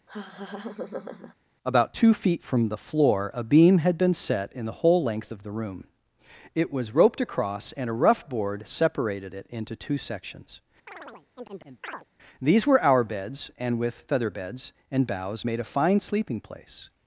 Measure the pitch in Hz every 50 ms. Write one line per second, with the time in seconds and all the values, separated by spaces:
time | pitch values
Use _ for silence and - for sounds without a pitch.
0 | _ _ - 214 196 - - - 202 190 202 202 214 226 208 - 175 - - -
1 | - - - - - - _ _ _ _ _ _ _ 127 123 123 117 - - -
2 | - 220 214 - - 185 170 - - - - 120 117 104 107 - - - - 151
3 | 147 127 107 98 98 101 - 127 117 113 143 156 165 180 196 175 143 180 175 160
4 | 180 180 175 - - - 123 98 98 - - 131 110 110 107 - - 165 175 180
5 | 151 120 107 107 - - 117 98 98 104 104 113 110 101 95 90 - _ _ _
6 | _ _ _ _ _ _ - - - - _ 160 165 - 143 131 120 107 107 151
7 | 185 233 - - 262 - - - 110 98 101 104 - - - - 131 117 113 113
8 | 147 202 233 - - - 135 113 101 101 101 101 107 - - - 165 156 _ -
9 | 123 107 101 101 95 95 95 98 - _ - 110 110 - 110 - - - 147 135
10 | - - 110 92 - - - 92 - - - - _ _ _ _ _ - - 349
11 | 302 269 226 180 143 _ _ 262 240 - 202 175 - 147 127 _ - - - 170
12 | - _ _ _ - - _ _ 127 139 190 226 - 285 269 247 180 147 131 127
13 | 117 104 110 98 95 110 139 139 - - _ _ 123 123 120 113 117 120 - -
14 | _ - 147 127 120 104 92 101 92 92 113 127 - - _ _ _ _ 135 131
15 | 131 117 104 92 92 95 107 110 - 120 113 113 117 - - 139 147 175 202 202
16 | - - 202 208 214 - 123 104 - - - - - - - - - - _ _
17 | _